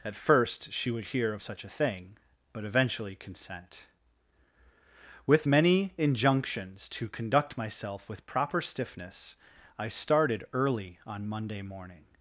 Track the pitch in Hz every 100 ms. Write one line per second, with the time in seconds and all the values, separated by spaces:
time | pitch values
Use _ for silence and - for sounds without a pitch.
0 | 110 98 - 143 117 - - - 123 117
1 | 104 131 113 104 - 104 98 - 147 92
2 | 92 104 _ _ _ 110 104 117 127 -
3 | 104 95 - 92 - 90 90 - - _
4 | _ _ _ _ _ _ - _ _ -
5 | - - - 151 143 143 170 185 196 -
6 | 151 127 135 135 131 - 95 92 - -
7 | 113 - 113 135 - - 110 - 107 101
8 | - 104 - 127 147 175 - - 123 -
9 | 90 - - - - - - - 107 -
10 | - 156 151 107 - 127 139 117 95 87
11 | - 101 104 107 107 104 98 95 90 87
12 | - _